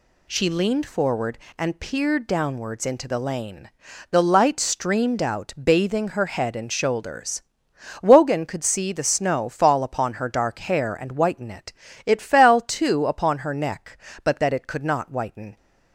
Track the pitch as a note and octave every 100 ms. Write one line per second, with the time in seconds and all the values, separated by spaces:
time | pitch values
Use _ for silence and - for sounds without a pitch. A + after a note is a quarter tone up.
0 | _ _ _ - F#3 E3 G3 C4+ D4 -
1 | C#3 A2+ A2+ A#2+ - - E3 E3+ - C4+
2 | C#4+ D4+ A#3 F3 D3 B2+ A2+ A2+ C3 B2+
3 | B2+ B2 C3+ C3 G#2+ F2 - _ - -
4 | - F3 F3 F#3+ B3+ D4 - - F3 G#3
5 | B3 A#3 C#3+ G#2+ F#2 - C#3 E3 G3 G#3+
6 | G#3+ G3+ F#3+ - A#2+ A#2 A#2 - C#3 A#2
7 | G2 B1+ - - _ _ _ _ - -
8 | F#3 C#4 C#4+ F3 D#3+ E3+ - - F#3+ D#3+
9 | C#3+ - F#3+ D3 A2+ - D#3+ C#3 C3 -
10 | B2+ A2+ B2+ B2 A#2+ - - F3 A#2 G2+
11 | B2+ C3 E3+ - A#2+ F#2+ - _ - -
12 | - A3 - C#4 B3+ A#3 A#3 - D#4+ D3+
13 | C#3+ - E3 C#3+ D3 C#3+ D3 G2+ - -
14 | - - - C#3+ C#3+ C3+ - D3 D3+ C#3+
15 | D#3+ C3 A2 - G#2+ - _ _ _